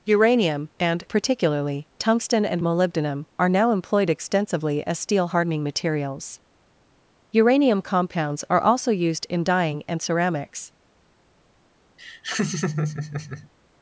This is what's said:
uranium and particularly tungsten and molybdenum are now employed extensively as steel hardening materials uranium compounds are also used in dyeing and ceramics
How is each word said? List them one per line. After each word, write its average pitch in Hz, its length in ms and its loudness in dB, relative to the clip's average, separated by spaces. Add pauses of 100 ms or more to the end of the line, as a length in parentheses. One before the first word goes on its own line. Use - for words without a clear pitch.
uranium 208 720 2
and 170 280 0
particularly 147 800 0 (100)
tungsten 226 480 0
and 175 160 -2
molybdenum 165 640 0 (160)
are 180 80 2
now 202 240 2
employed 202 380 0
extensively 156 760 -2
as 170 140 -4
steel 185 280 0
hardening 170 360 0
materials 147 760 -4 (920)
uranium 226 480 4
compounds 175 720 -2
are 180 100 4
also 240 320 2
used 170 380 0
in 175 120 -2
dyeing 165 460 0
and 165 140 -4
ceramics 170 680 -4 (3000)